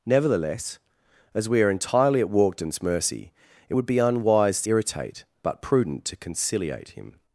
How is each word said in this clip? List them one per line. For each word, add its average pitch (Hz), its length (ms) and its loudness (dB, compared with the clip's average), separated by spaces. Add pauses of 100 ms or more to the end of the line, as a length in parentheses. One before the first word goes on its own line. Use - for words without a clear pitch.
Nevertheless, 117 720 0 (540)
as 110 160 -4
we 117 120 4
are 104 80 4
entirely 127 520 2
at 95 100 -2
Walkden's 95 500 0
mercy, 85 500 -4 (380)
it - 60 -2
would 127 140 0
be 123 120 2
unwise 110 680 4
irritate, 107 580 -2 (160)
but - 200 -4
prudent 95 440 0
to - 100 -8
conciliate 82 760 -6
him.' 50 300 -18 (140)